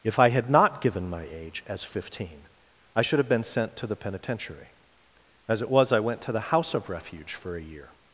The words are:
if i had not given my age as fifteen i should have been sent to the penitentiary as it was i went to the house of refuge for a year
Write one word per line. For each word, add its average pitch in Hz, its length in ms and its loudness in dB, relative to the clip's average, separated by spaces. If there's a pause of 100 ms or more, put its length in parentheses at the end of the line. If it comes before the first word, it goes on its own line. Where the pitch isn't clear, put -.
if 110 160 0
i 123 100 10
had 123 200 0
not 160 320 4
given 92 280 0
my 82 220 -8
age 80 360 -12
as 95 160 -8
fifteen 82 640 -10 (480)
i 113 60 4
should 143 200 2
have 123 100 0
been 117 140 2
sent - 340 -2
to 117 100 -8
the 104 80 -4
penitentiary 98 760 -8 (800)
as 113 140 0
it 127 80 -4
was 131 220 6
i 113 80 6
went 113 220 -2
to 131 100 -6
the 110 80 0
house 160 340 0
of 110 160 -2
refuge 80 440 -10
for 90 220 -8
a 82 60 -8
year 78 280 -16 (240)